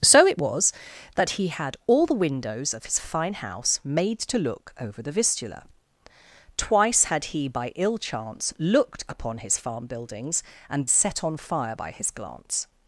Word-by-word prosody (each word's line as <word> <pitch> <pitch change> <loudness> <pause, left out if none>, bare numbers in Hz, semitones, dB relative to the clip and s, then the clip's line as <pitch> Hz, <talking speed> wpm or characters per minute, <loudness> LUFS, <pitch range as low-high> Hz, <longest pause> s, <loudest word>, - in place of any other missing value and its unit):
So 300 +5 +12
it 390 +2 +3
was - - +3 0.4
that - - +2
he 195 -3 -2
had 135 -5 -6
all 255 +8 +6
the 335 - 0
windows 135 - -2
of 110 0 -13
his - - +2
fine 165 +4 -3
house 125 -10 0
made 170 +11 -1
to 245 - -1
look - - -5
over 115 -3 -10
the 145 - -8
Vistula. 230 +8 0 0.9
Twice 220 +2 +5
had 155 -2 -2
he 145 -3 -4
by 120 -2 -5
ill 205 +6 0
chance 110 - -5
looked 215 - +1
upon 115 -1 -8
his 115 - +2
farm 120 +1 -9
buildings, 120 +5 -4 0.3
and 140 -2 -3
set 200 +10 +5
on 160 -1 -3
fire 145 -8 -4
by - - -9
his - - -2
glance. - - -5
155 Hz, 170 wpm, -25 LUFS, -, 0.9 s, So